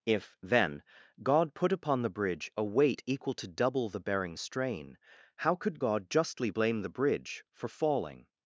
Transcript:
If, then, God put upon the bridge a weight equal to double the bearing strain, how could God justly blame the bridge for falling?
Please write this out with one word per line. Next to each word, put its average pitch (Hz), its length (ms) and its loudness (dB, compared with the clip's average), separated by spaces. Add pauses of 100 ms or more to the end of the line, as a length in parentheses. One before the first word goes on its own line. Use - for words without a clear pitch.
If, 110 360 0
then, 92 420 2 (380)
God 147 320 2
put 180 180 0
upon 147 300 0
the 117 80 0
bridge 90 480 -2
a 110 60 0
weight 117 420 2
equal 127 300 -4
to - 120 -10
double 123 420 0
the 95 100 -6
bearing 92 360 -2
strain, 85 640 -6 (400)
how 170 180 0
could 151 240 -4
God 107 320 0
justly 151 400 0
blame 110 340 0
the 90 60 -4
bridge 104 640 -2
for - 180 -8
falling? 85 580 -2 (200)